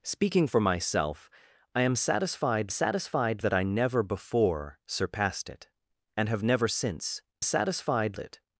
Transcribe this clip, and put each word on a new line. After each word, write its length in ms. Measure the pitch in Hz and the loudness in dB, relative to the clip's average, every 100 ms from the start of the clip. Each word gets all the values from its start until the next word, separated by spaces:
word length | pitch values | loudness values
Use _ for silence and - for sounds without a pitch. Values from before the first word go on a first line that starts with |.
Speaking 440 | - - 202 185 151 | -10 0 2 4 4
for 120 | 120 | 4
myself, 680 | 101 87 - 98 76 76 - - _ _ _ | 4 0 0 0 -2 -4 -16 -20 _ _ _
I 60 | 123 | 0
am 140 | 127 | 2
satisfied 720 | 123 - 202 190 - 143 110 104 | 2 0 0 -2 -2 0 0 -2
satisfied 720 | - - 196 - 147 113 107 | -2 0 -2 -2 -2 0 0
that 140 | 110 | 0
I 100 | 95 | 2
never 400 | 95 104 123 123 | 2 2 2 0
before 760 | 98 98 - 120 104 80 73 - | 0 -4 0 2 4 2 -6 -14
surpassed 640 | - - 95 95 101 - - | -10 -4 -2 0 -2 -2 -12
it, 180 | - - _ _ _ _ | -14 -20 _ _ _ _
and 140 | - 107 | -4 -2
have 140 | 110 | 0
never 260 | 110 123 110 | 2 2 2
since 540 | - 120 82 - - _ _ | 0 -4 -4 -8 -10 _ _
satisfied 720 | - - - - - 123 107 101 | -2 0 0 -2 -2 0 0 -4
it. 220 | - - _ | -12 -16 _